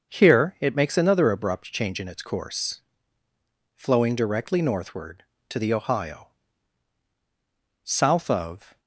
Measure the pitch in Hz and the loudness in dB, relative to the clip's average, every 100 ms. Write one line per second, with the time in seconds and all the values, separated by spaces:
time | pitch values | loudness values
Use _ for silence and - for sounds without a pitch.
0 | _ - 190 117 165 _ 143 139 143 - | _ 4 6 8 4 _ -2 0 0 2
1 | 175 190 135 98 101 92 - - 107 90 | 2 4 2 2 -4 -4 -8 -6 -6 -6
2 | 92 87 - 98 80 - - - _ _ | -10 -12 -8 -8 -6 -8 -8 -10 _ _
3 | _ _ _ _ _ _ _ _ - 123 | _ _ _ _ _ _ _ _ 2 2
4 | 117 120 110 107 - 180 156 98 82 92 | 2 0 -2 -2 -2 -2 0 -2 -6 -12
5 | 80 85 _ _ _ 120 107 113 - 113 | -14 -18 _ _ _ -4 0 -2 0 -4
6 | 82 76 - _ _ _ _ _ _ _ | -4 -12 -20 _ _ _ _ _ _ _
7 | _ _ _ _ _ _ _ _ - - | _ _ _ _ _ _ _ _ -10 0
8 | 139 170 - 104 82 87 - _ | 2 2 0 -4 -4 -14 -20 _